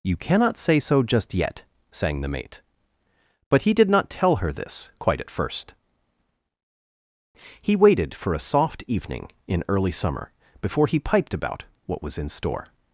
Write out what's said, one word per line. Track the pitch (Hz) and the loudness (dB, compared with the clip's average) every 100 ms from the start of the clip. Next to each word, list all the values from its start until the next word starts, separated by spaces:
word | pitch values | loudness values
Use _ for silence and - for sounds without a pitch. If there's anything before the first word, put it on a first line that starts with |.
"You | 92 87 | -2 -4
cannot | - 190 240 - | 0 2 2 0
say | - 151 | 2 2
so | - 139 | 4 2
just | 117 117 - | 4 0 0
yet," | 92 - - _ _ _ | -4 -4 -6 _ _ _
sang | - 85 73 | -4 -4 -2
the | 69 | -4
mate; | 69 - - _ _ _ _ _ _ _ _ _ | -6 -10 -18 _ _ _ _ _ _ _ _ _
but | 139 | 2
he | 214 | 4
did | 214 196 | 4 4
not | 196 - | 4 0
tell | - 185 131 | 0 2 2
her | 82 | -2
this | 69 - - - _ | -6 -8 -8 -10 _
quite | - 67 | -2 -2
at | - | -6
first. | - 76 - - _ _ _ _ _ _ _ _ _ _ _ _ _ _ _ _ _ - - | -6 -6 -6 -12 _ _ _ _ _ _ _ _ _ _ _ _ _ _ _ _ _ -20 -6
He | - 208 | 0 6
waited | 208 160 76 | 6 6 0
for | - 98 | -4 -4
a | 78 | -2
soft | - 143 156 - - | 2 2 0 -4 -6
evening | 104 - 62 - _ - | -4 -4 -10 -10 _ -4
in | 90 - | -4 0
early | 98 95 | 0 0
summer | - 92 69 - _ _ _ | 0 -2 -4 -10 _ _ _
before | - - 151 | -4 0 2
he | 156 | 0
piped | - 214 - | 2 0 0
about | 78 - - - _ - | -6 -6 -8 -14 _ -10
what | 87 | -8
was | 90 - | -6 -6
in | 73 | -6
store. | - 85 60 - _ _ | -4 -4 -6 -10 _ _